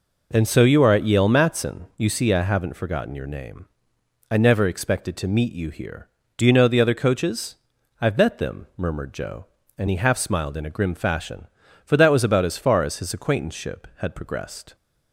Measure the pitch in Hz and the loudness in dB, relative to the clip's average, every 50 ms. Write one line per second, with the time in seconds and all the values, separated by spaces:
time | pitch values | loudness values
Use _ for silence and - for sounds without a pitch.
0 | _ _ _ _ _ _ - 113 110 - - 131 120 127 143 151 139 110 104 104 | _ _ _ _ _ _ 0 0 2 4 4 4 6 6 6 6 6 6 4 4
1 | - 110 104 98 95 101 120 139 160 165 - - - 71 50 92 90 - _ - | 2 2 2 4 4 4 4 4 2 2 -2 -6 -8 -8 -10 -12 -18 -20 _ -2
2 | 110 104 - - 123 110 95 90 90 98 107 95 87 80 - - 95 85 87 71 | -2 -2 0 0 0 0 2 0 0 0 -2 -2 -2 -6 -8 -8 -8 -6 -6 -6
3 | 57 57 69 69 67 69 73 69 65 57 50 - 95 _ _ _ _ _ _ _ | -6 -8 -10 -10 -10 -10 -10 -12 -12 -14 -16 -18 -20 _ _ _ _ _ _ _
4 | _ _ _ _ _ _ 113 107 113 120 117 107 104 92 87 - - - 98 - | _ _ _ _ _ _ 0 4 4 4 4 4 2 0 -2 -4 -4 -4 -4 -4
5 | - - 85 - - 92 101 117 120 117 - 85 82 78 - - 60 - - - | -4 -10 -8 -6 -4 -2 0 0 0 -2 -4 -8 -10 -10 -10 -12 -14 -14 -14 -16
6 | - _ _ _ _ _ _ - 113 123 123 127 123 120 120 120 117 117 117 - | -20 _ _ _ _ _ _ 2 2 4 6 6 4 4 4 2 2 2 0 0
7 | - 127 127 - - 175 226 226 - - - _ _ _ _ _ _ _ _ _ | 0 0 0 0 -4 -6 -6 -8 -12 -14 -16 _ _ _ _ _ _ _ _ _
8 | 120 110 101 127 208 233 - - - 65 50 50 73 _ _ - 90 85 78 73 | -2 -2 2 2 2 2 2 -4 -6 -6 -6 -12 -18 _ _ -6 -4 -4 -4 -6
9 | 69 67 - - 67 50 50 58 - _ _ _ _ _ _ - 101 95 95 85 | -10 -10 -8 -10 -8 -8 -10 -14 -18 _ _ _ _ _ _ -4 -2 -2 -2 0
10 | 107 131 123 - - - 98 85 78 71 71 80 76 78 - - 101 92 85 - | 0 0 0 0 -2 -4 -4 -4 -4 -6 -8 -8 -10 -8 -4 -2 -2 -2 -2 -2
11 | - 98 82 80 - - - - - _ _ _ _ _ _ _ _ _ 147 143 | -2 -2 -2 -2 -6 -10 -14 -16 -16 _ _ _ _ _ _ _ _ _ 4 4
12 | 160 156 147 131 110 104 104 95 90 85 - - - 135 117 90 73 73 - - | 6 6 6 2 2 2 2 2 2 0 -4 -2 0 2 2 2 2 -2 -4 -8
13 | 92 87 - 92 - - 143 101 67 82 - - - - - - - - - - | -10 -10 -10 -8 -4 -4 -4 -2 -4 -8 -10 -10 -10 -10 -12 -12 -18 -20 -12 -8
14 | - 85 - - - - - - - - - - - - - _ _ _ _ _ | -8 -8 -8 -10 -10 -8 -8 -10 -10 -12 -16 -18 -20 -20 -20 _ _ _ _ _
15 | _ _ | _ _